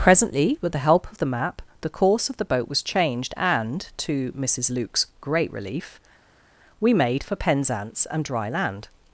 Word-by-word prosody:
Presently 185 Hz, -, +6 dB
with 175 Hz, -, -1 dB
the 150 Hz, -, -2 dB
help 160 Hz, +8 st, +4 dB
of 215 Hz, -, -22 dB
the -, -, 0 dB
map 120 Hz, -3 st, -3 dB, 0.2 s
the 160 Hz, -, -4 dB
course 195 Hz, +7 st, +3 dB
of 270 Hz, -, -9 dB
the 215 Hz, -7 st, -5 dB
boat 125 Hz, -2 st, +1 dB
was 140 Hz, -, +1 dB
changed 130 Hz, -10 st, -1 dB
and, 160 Hz, -, 0 dB
to 135 Hz, -6 st, -3 dB
Missus 130 Hz, -2 st, +1 dB
Luke's 125 Hz, -4 st, +1 dB, 0.2 s
great -, -, -1 dB
relief, -, -, -8 dB, 0.8 s
we 230 Hz, +3 st, +5 dB
made 135 Hz, -, +2 dB
for 200 Hz, -, -4 dB
Penzance 135 Hz, -, 0 dB
and 155 Hz, +1 st, -2 dB
dry 115 Hz, -7 st, -4 dB
land. 100 Hz, +2 st, -3 dB
140 Hz, 175 wpm, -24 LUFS, 125-185 Hz, 0.8 s, Presently